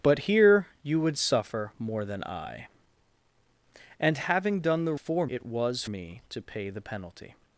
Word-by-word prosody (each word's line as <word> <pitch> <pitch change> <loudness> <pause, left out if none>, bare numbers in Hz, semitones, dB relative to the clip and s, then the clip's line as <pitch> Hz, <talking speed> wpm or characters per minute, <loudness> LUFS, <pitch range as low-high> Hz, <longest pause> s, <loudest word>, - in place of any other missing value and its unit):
But 145 -1 +5
here 205 +2 +7
you 155 +1 0
would 160 -2 0
suffer 110 -4 0
more 110 -2 -5
than 100 -1 -8
I; - - -10 1.3
and 155 0 +3
having 185 +6 0
done 165 -1 +1
the 160 -1 -1
for, 160 +4 -2
it 125 -1 -7
was 120 +1 -2
me 95 -6 -11
to - - -8
pay 100 -2 -9
the 105 +1 -11
penalty. 95 -4 -13
140 Hz, 160 wpm, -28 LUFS, 110-160 Hz, 1.3 s, here